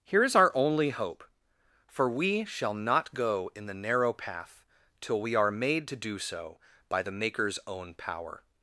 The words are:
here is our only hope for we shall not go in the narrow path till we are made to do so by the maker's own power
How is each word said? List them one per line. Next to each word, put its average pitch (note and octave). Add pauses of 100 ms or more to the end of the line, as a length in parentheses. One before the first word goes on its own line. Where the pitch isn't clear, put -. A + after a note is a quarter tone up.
here G3+
is B3+
our F#3+
only D3+
hope A2 (640)
for C3
we F#3+
shall A2
not A#2
go G#2+
in G#2
the G2+
narrow A#2
path - (340)
till A2
we A#2
are G#2
made C#3+
to C#3+
do G#2+
so E2 (300)
by F#2
the F#2+
maker's G#2
own F#2
power E2 (200)